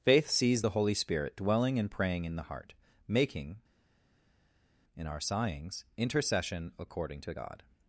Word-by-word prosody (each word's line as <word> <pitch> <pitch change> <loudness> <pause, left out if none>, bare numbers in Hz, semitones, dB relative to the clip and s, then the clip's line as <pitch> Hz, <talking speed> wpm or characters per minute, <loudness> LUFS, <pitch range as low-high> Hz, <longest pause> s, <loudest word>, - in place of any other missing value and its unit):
Faith 145 +4 +8
sees 125 -2 +4
the 115 - +3
Holy 105 0 +2
Spirit 85 -8 -1
dwelling 115 +6 +2
and 105 -3 0
praying 90 -3 -1
in 85 0 -5
the 80 - -6
heart, - - -12 0.4
making, 105 - +1 1.4
in 80 - -9
our 75 -1 -6
sighings, 95 -2 -3
intercession 100 - 0
according 75 -2 -7
to - - -8
God. - - -10
100 Hz, 145 wpm, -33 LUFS, 85-120 Hz, 1.4 s, Faith